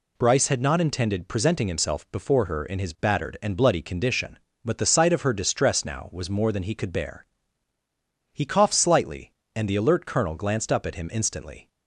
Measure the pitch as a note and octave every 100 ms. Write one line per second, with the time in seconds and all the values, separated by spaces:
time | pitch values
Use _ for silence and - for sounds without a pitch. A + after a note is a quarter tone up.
0 | _ _ A#2+ C3+ - C3 C#3 E3+ D#3+ -
1 | A2+ F#2+ F2 A#2 C3 F3 G#2 D#2+ - D2
2 | - G2+ - C#3 G2 D#2 D2+ F#2+ F#2+ -
3 | G#2 G2 C#2+ - G#2+ F2+ B2+ F2 - F2+
4 | G#2 - - - _ _ A#2 A2 G#2+ -
5 | E3+ E3+ C#3 G2+ F2+ - C3 F#2+ - C2
6 | A1+ F2 F2+ G2+ A2 G#2 F2+ G#2+ G#2 E2+
7 | D2 - _ _ _ _ _ _ _ _
8 | _ _ _ - C#3+ G3 G#3 - F3 D#3+
9 | E2+ C#2 - _ _ - G#2+ G2+ A2+ E3+
10 | - C#3+ F#2 E2 G2+ A2 - A2+ F2 E2
11 | E2 A2+ G#2 - D#2 A#1 _ _